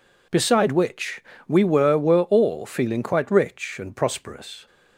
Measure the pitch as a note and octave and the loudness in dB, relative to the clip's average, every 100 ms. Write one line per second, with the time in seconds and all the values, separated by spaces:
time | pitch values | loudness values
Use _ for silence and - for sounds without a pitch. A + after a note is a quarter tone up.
0 | _ _ _ F3 - A3+ G#3+ D3+ F3 - | _ _ _ -2 2 2 2 0 -2 -6
1 | - - - - - D#3+ G3+ D3+ C#3+ D3+ | -12 -12 -18 -20 0 2 4 4 4 2
2 | D3 F3 F3 G#3 F#3+ D#2 - - A#2 A#2 | 4 2 4 2 2 -2 -10 -4 -2 -4
3 | - E3 - G3 - - - - G2 - | -2 -4 2 0 0 -6 -14 -12 -14 -4
4 | C3 - - - - - - _ _ | -4 -4 -14 -16 -18 -20 -20 _ _